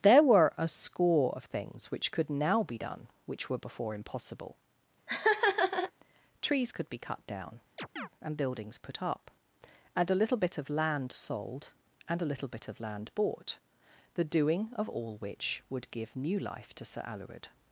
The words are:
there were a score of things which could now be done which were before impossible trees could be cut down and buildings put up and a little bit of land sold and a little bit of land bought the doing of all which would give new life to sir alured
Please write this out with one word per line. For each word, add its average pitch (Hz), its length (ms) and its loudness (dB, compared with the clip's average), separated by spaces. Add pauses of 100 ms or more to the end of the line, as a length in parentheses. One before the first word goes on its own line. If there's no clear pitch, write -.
there 247 220 10
were 202 340 8
a 165 100 0
score 165 640 4
of 123 100 -8
things - 480 -4
which - 200 -2
could 160 180 -2
now 156 340 2
be 120 160 -6
done 95 300 -10 (180)
which - 240 -6
were 123 80 0
before 113 340 -6
impossible - 640 -8 (1800)
trees 262 300 0
could - 180 -6
be 117 100 -8
cut - 280 -8
down 98 320 -8 (600)
and 156 160 -6
buildings 123 420 -4
put - 240 -10
up - 280 -4 (680)
and 175 140 2
a 185 60 4
little 220 200 2
bit 190 220 0
of 139 100 -6
land 147 420 0
sold 110 600 -6 (340)
and 170 160 -2
a 160 60 0
little 139 220 -4
bit - 180 -8
of 107 140 -10
land 107 320 -6
bought - 460 -2 (540)
the 170 120 0
doing 170 500 2
of 208 140 -2
all 113 260 -4
which - 540 -6
would 127 200 -6
give 110 240 -6
new 156 240 -2
life 107 360 -6
to - 100 -12
sir - 220 -4
alured 92 420 -10 (240)